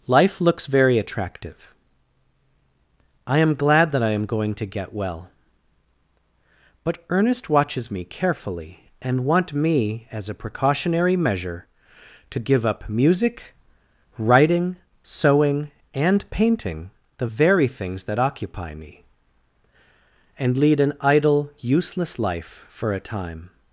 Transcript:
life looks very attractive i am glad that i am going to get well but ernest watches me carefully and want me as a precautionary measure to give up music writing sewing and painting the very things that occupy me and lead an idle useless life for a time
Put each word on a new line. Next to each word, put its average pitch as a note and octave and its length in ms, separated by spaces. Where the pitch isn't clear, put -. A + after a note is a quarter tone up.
life D3+ 340
looks E3+ 240
very C3 320
attractive F2+ 720
i C3 100
am D#3+ 160
glad D3+ 380
that C#3 100
i A2 100
am G#2+ 140
going G#2+ 300
to A2+ 100
get F#2+ 300
well F#2 340
but E3 140
ernest G#3 400
watches C#3+ 400
me F#2 120
carefully F2 840
and B2+ 260
want E3+ 280
me C#3+ 580
as G#2+ 160
a G#2 60
precautionary E3 840
measure F#2 520
to - 80
give B2 260
up G#2+ 240
music F3 640
writing D#3 600
sewing C#3+ 680
and F#3 380
painting G2 580
the B2 80
very D3 420
things F#2 380
that G#2+ 160
occupy F#2+ 540
me D2+ 280
and B2+ 160
lead D3 220
an C#3+ 220
idle C#3+ 580
useless D#3+ 580
life F2+ 520
for G#2+ 240
a F#2+ 80
time F2 500